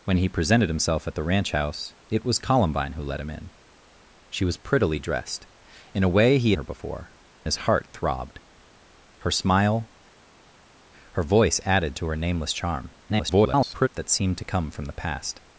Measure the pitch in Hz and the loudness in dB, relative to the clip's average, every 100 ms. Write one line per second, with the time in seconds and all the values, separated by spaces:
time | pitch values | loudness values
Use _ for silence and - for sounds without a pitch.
0 | - 92 90 - 78 117 92 80 - 80 | 2 2 2 0 4 4 4 0 0 -2
1 | - 78 78 98 92 76 73 - - - | -2 -4 0 0 0 -2 -4 -6 -14 -18
2 | - 110 123 113 - 131 90 71 71 73 | -4 -4 -2 -4 0 2 2 0 -4 -6
3 | 71 69 73 76 82 - - _ _ _ | -6 -6 -8 -10 -14 -20 -20 _ _ _
4 | - - _ - 92 - - 139 92 76 | -20 -20 _ -2 -2 -2 0 2 2 0
5 | - 67 - - - _ - - - 98 | -2 -4 -4 -12 -14 _ -20 -20 -10 0
6 | 95 92 120 139 117 90 67 - 71 67 | 2 4 6 4 4 2 -2 -10 -10 -10
7 | - - _ _ 80 - - 104 - - | -14 -20 _ _ -6 -2 2 0 0 -4
8 | 80 65 62 - - - _ _ _ - | -4 -2 -8 -16 -20 -20 _ _ _ -20
9 | _ _ 87 - 92 92 104 113 113 - | _ _ -4 0 2 4 4 0 -4 -18
10 | - _ - - - _ _ - - - | -20 _ -20 -20 -20 _ _ -20 -20 -20
11 | - - 78 104 95 - - 95 78 67 | -8 -4 2 4 4 0 0 0 0 -4
12 | 82 78 85 87 73 - 87 76 - - | -4 -2 -2 -2 -4 -4 -4 -4 -8 -20
13 | - 107 - 190 214 139 127 - 131 - | -4 -4 2 4 6 4 0 0 -2 -2
14 | - - 95 90 - 95 78 - 71 - | -4 0 0 -2 -2 -4 -4 -6 -10 -6
15 | 85 71 - - - | -6 -6 -8 -14 -20